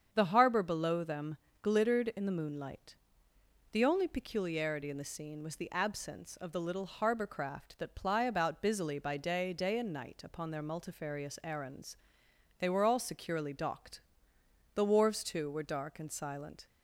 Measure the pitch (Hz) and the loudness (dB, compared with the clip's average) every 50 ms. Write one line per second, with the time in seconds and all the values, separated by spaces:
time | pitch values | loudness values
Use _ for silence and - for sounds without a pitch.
0 | _ _ _ 220 202 156 190 233 254 254 233 220 185 165 165 160 165 165 170 170 | _ _ _ 2 2 6 8 8 8 8 8 2 2 2 0 0 2 2 2 2
1 | 170 165 151 147 147 156 156 - _ _ _ _ - 208 214 214 220 233 240 240 | 0 -2 -4 -4 -4 -6 -6 -8 _ _ _ _ 0 4 4 6 6 6 4 2
2 | 240 226 - 196 202 196 185 170 156 151 147 143 139 135 - - _ - - _ | 2 0 -2 -2 -2 0 0 0 -2 -2 -4 -6 -6 -8 -10 -12 _ -20 -20 _
3 | _ _ _ _ _ _ _ _ _ _ _ _ _ _ - 214 233 277 339 392 | _ _ _ _ _ _ _ _ _ _ _ _ _ _ 2 4 4 6 6 4
4 | 381 330 - - - - - 220 185 175 165 156 156 156 151 147 143 143 139 143 | 2 0 -2 -6 -8 -2 -2 -2 0 0 0 0 0 0 0 -2 -4 -4 -6 -6
5 | 143 - - - 151 151 151 151 151 160 147 - 175 - - 180 196 214 202 - | -6 -8 -8 -10 -10 -10 -8 -8 -8 -8 -6 -8 -8 -4 0 0 0 0 -2 -6
6 | - - - - 165 - - - 185 170 151 180 170 170 180 190 196 175 - - | -10 -10 -10 -12 -14 -16 -12 -12 -10 -6 -4 -2 -2 -2 -2 -4 -6 -8 -4 0
7 | 214 220 233 226 208 - - - 143 135 139 - - _ - _ 170 - - - | 2 2 2 2 -2 -6 -4 -6 -6 -6 -6 -10 -14 _ -10 _ -10 -8 -8 -4
8 | - 190 202 226 247 254 214 180 165 160 151 - - 202 220 202 170 151 143 143 | -2 0 2 2 2 2 2 2 2 2 0 0 0 0 2 2 -2 -2 -2 -2
9 | - 143 147 147 143 170 175 180 185 185 180 156 185 190 214 240 240 208 156 139 | -2 -2 -4 -2 0 0 0 0 0 -2 -2 -2 0 0 0 0 -2 -2 -4 -6
10 | - - - - - - - - 165 160 160 151 151 151 160 175 - 180 165 - | -8 -10 -14 -14 -16 -14 -8 -6 -6 -4 -4 -4 -4 -4 -6 -6 -6 -10 -10 -6
11 | 165 147 147 143 143 143 - - - 165 156 151 139 131 139 - - - - _ | -6 -4 -4 -4 -6 -6 -8 -8 -6 -4 -4 -4 -4 -6 -10 -12 -14 -14 -16 _
12 | _ _ _ _ _ _ _ _ _ _ _ _ 180 180 180 196 202 220 240 247 | _ _ _ _ _ _ _ _ _ _ _ _ 0 2 4 4 6 6 4 4
13 | - - 160 - - - 170 160 151 143 139 - 160 139 - - _ - - - | 0 -4 -8 -8 -4 -4 -2 -2 -2 -4 -4 -2 -4 -4 -4 -6 _ -18 -18 -18
14 | _ _ _ _ _ _ _ _ _ _ _ _ _ _ _ 202 208 202 208 214 | _ _ _ _ _ _ _ _ _ _ _ _ _ _ _ 2 4 6 8 8
15 | 214 220 208 - - - - 170 151 143 143 156 151 - 156 139 139 156 _ - | 6 6 4 0 -6 -4 -4 -2 -2 -2 -4 -6 -4 -4 -4 -4 -4 -6 _ -10
16 | 156 147 - - 156 143 143 143 143 156 156 - - _ _ _ | -10 -10 -8 -8 -6 -6 -6 -8 -8 -10 -14 -16 -20 _ _ _